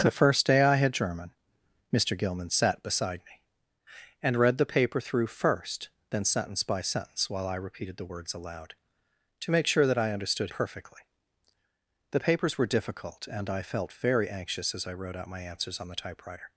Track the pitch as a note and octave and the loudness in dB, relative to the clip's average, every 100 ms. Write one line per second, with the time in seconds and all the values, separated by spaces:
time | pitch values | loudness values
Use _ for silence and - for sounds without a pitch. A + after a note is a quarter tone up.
0 | E3 - C#3 C3+ - C3+ C#3 C#3 C3+ B2+ | 2 6 6 6 4 6 6 6 2 2
1 | F#2+ E2+ F2 _ _ _ _ _ _ A#2+ | -2 -4 -10 _ _ _ _ _ _ 0
2 | - F#2 G2+ F2+ E2+ - G#2+ - G2+ - | 2 0 -2 -2 -2 2 2 2 -4 -2
3 | G2 F2+ - - _ _ _ _ - - | -2 -6 -12 -20 _ _ _ _ -20 -20
4 | - _ C3 A#2+ A#2+ C3 C#3+ - B2 C3 | -20 _ 0 6 4 6 2 4 2 0
5 | - B2 A2+ - E3 F2+ - - - _ | 0 0 0 2 2 2 -4 -10 -12 _
6 | _ A2 G2+ A#2+ - G2 - G2 - - | _ -2 0 0 -2 -6 -2 -2 -2 -4
7 | - - - F#2+ F#2+ F#2 F#2+ - F#2+ F2+ | -6 -6 -4 -2 -2 -4 -6 -8 -10 -8
8 | F2+ F2 E2+ F2+ E2+ E2 D#2+ - _ _ | -8 -8 -10 -10 -10 -12 -14 -20 _ _
9 | _ _ _ _ - E3 D#3 E3 C3+ A#2+ | _ _ _ _ 0 2 4 4 4 4
10 | A2 G#2 G2 - F#2+ - A#2 - - - | 0 -2 -4 -2 -4 -2 -4 -4 -16 -20
11 | _ _ _ _ _ _ _ _ _ _ | _ _ _ _ _ _ _ _ _ _
12 | _ C#3+ - E3 E3 - A#2+ A2+ - - | _ 0 2 2 0 0 2 2 0 -10
13 | F2 - - G#2+ G2+ F#2+ F#2 A2+ F2+ - | -12 -12 -10 -6 -4 -4 -4 -6 -6 -2
14 | B2 B2+ G2+ G2 F2 - F2 F#2 F#2 F2+ | 0 2 0 -6 -8 -6 -6 -6 -8 -8
15 | F#2 F2+ F2+ F#2 F2+ E2+ - - F2+ F2+ | -8 -8 -10 -10 -10 -8 -8 -8 -10 -10
16 | F#2+ E2+ - F2 - | -10 -10 -12 -14 -14